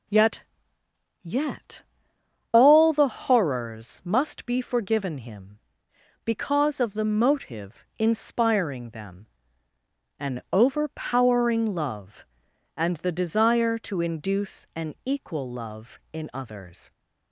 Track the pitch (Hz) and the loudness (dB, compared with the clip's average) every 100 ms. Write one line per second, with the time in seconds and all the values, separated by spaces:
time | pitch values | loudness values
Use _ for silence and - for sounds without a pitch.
0 | _ 208 214 - _ _ _ _ _ _ | _ 4 4 0 _ _ _ _ _ _
1 | _ _ 165 226 302 - _ - _ _ | _ _ -6 -2 -2 -6 _ -20 _ _
2 | _ _ _ _ _ 233 269 302 320 294 | _ _ _ _ _ 6 8 8 6 4
3 | 277 - - 247 170 127 117 110 113 - | 2 0 2 4 4 0 -4 -8 -12 -12
4 | 175 214 302 - - 247 - 240 196 220 | 0 0 0 -8 -4 -4 -2 -4 0 -2
5 | 190 143 117 104 95 104 _ _ _ _ | -2 -6 -10 -12 -14 -20 _ _ _ _
6 | _ _ - 226 - 285 294 285 233 202 | _ _ -4 -4 0 2 2 0 -2 0
7 | 214 214 247 285 - 110 101 - _ _ | 0 2 4 2 -2 -10 -10 -14 _ _
8 | 220 226 - - 233 214 160 131 117 113 | 0 0 -4 0 2 2 0 -6 -10 -10
9 | 104 90 110 _ _ _ _ _ _ _ | -12 -14 -20 _ _ _ _ _ _ _
10 | _ _ 139 123 _ 180 262 302 302 - | _ _ -6 -6 _ 2 4 2 -4 -6
11 | - 247 247 240 240 226 226 175 143 107 | -2 2 2 2 0 0 -2 -2 -4 -4
12 | 95 - - _ _ _ _ - 170 175 | -10 -20 -20 _ _ _ _ -4 -2 0
13 | 180 165 175 214 220 240 233 226 - 185 | -4 -2 -2 2 2 2 0 -2 -4 -2
14 | 170 165 190 196 202 - - 160 160 - | -2 -2 -2 -2 -2 -10 -12 -8 -8 -6
15 | - 277 - 156 127 123 113 107 113 - | -4 -4 -4 -6 -4 -6 -8 -10 -14 -20
16 | _ 160 156 135 127 107 90 87 - _ | _ -8 -6 -8 -8 -10 -12 -16 -20 _
17 | _ _ _ | _ _ _